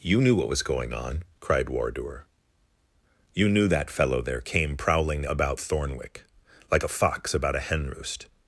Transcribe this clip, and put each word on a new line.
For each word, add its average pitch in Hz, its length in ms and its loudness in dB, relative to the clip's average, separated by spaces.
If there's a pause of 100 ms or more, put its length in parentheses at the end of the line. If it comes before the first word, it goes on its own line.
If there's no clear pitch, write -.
"You 92 160 4
knew 127 140 6
what 73 160 2
was 69 140 -2
going 60 300 -2
on?" 62 280 -6 (180)
cried 67 300 0
Wardour. 62 560 -6 (1080)
"You 101 120 4
knew 104 200 4
that 76 240 2
fellow 65 280 2
there 62 220 -4
came 73 340 -2
prowling 78 500 0
about 71 340 0
Thornwick - 680 -4 (480)
like 78 140 4
a - 100 -4
fox - 400 0
about 71 220 0
a 67 80 -4
hen 76 240 -2
roost? - 380 -10 (200)